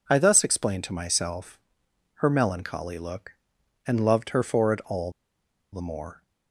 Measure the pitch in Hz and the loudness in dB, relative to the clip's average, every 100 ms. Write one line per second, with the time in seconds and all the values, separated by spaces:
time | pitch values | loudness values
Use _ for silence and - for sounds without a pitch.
0 | _ 143 185 208 135 - 113 92 - 87 | _ 4 6 6 2 -2 -2 -4 -6 -8
1 | 87 - 87 87 - - _ _ _ _ | -2 -2 -2 -6 -12 -20 _ _ _ _
2 | _ _ 151 143 110 90 92 80 85 85 | _ _ 0 2 0 -2 -8 -10 -10 -8
3 | 85 92 - _ _ _ _ _ - 117 | -8 -10 -12 _ _ _ _ _ -2 2
4 | 110 113 - 131 120 120 110 107 - 95 | 4 4 2 -2 0 2 2 0 -2 -4
5 | 87 - _ _ _ _ _ 92 87 78 | -4 -10 _ _ _ _ _ -10 -8 -8
6 | 80 - _ _ _ | -10 -16 _ _ _